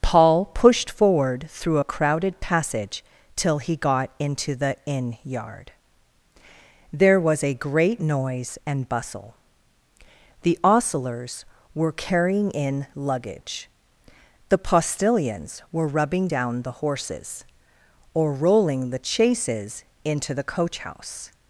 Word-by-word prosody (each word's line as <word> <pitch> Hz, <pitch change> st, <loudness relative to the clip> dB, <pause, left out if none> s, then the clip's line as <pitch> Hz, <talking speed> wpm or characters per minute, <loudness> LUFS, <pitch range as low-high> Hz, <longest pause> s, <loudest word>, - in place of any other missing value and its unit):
Paul 165 Hz, +1 st, +6 dB
pushed 240 Hz, 0 st, +6 dB
forward 155 Hz, -, +2 dB
through 155 Hz, -1 st, -1 dB
a 140 Hz, -, +3 dB
crowded 160 Hz, +7 st, -1 dB
passage 140 Hz, -, -2 dB, 0.3 s
till 160 Hz, -5 st, +1 dB
he 160 Hz, +5 st, -3 dB
got 135 Hz, -3 st, 0 dB
into 145 Hz, 0 st, -3 dB
the 135 Hz, +1 st, -2 dB
inn 125 Hz, -5 st, -4 dB
yard. 125 Hz, -5 st, -10 dB, 1.2 s
There 190 Hz, +4 st, +7 dB
was 155 Hz, -3 st, +2 dB
a 140 Hz, -1 st, 0 dB
great 160 Hz, -, +1 dB
noise 130 Hz, -5 st, -3 dB
and 140 Hz, -4 st, -4 dB
bustle. 120 Hz, -1 st, -7 dB, 1.1 s
The 170 Hz, -1 st, +2 dB
ostlers 130 Hz, -, +2 dB, 0.3 s
were 160 Hz, 0 st, 0 dB
carrying 190 Hz, +5 st, +1 dB
in 140 Hz, -2 st, -3 dB
luggage; 130 Hz, -6 st, -6 dB, 0.8 s
the 195 Hz, -, +6 dB
postillions 170 Hz, -, 0 dB
were 165 Hz, -1 st, -1 dB
rubbing 155 Hz, +5 st, 0 dB
down 125 Hz, -7 st, -2 dB
the 125 Hz, 0 st, -10 dB
horses, 145 Hz, -3 st, -5 dB, 0.7 s
or 155 Hz, -2 st, +2 dB
rolling 150 Hz, -, +3 dB
the 130 Hz, 0 st, -5 dB
chaises 125 Hz, -, 0 dB, 0.2 s
into 150 Hz, -1 st, -2 dB
the 140 Hz, +1 st, -4 dB
coach 170 Hz, +3 st, -3 dB
house. -, -, -11 dB
150 Hz, 115 wpm, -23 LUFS, 130-170 Hz, 1.2 s, There